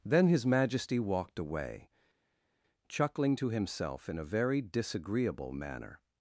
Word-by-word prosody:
Then 175 +5 +7
his 165 -8 +5
Majesty 130 -1 +3
walked 95 -5 -2
away, 75 -3 -6 1.0
chuckling 145 -1 +2
to 130 0 -1
himself 100 - -4
in 80 - -4
a 80 - -5
very 120 - +1
disagreeable 115 - -2
manner. 70 -2 -9
115 Hz, 125 wpm, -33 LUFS, 80-130 Hz, 1.0 s, Then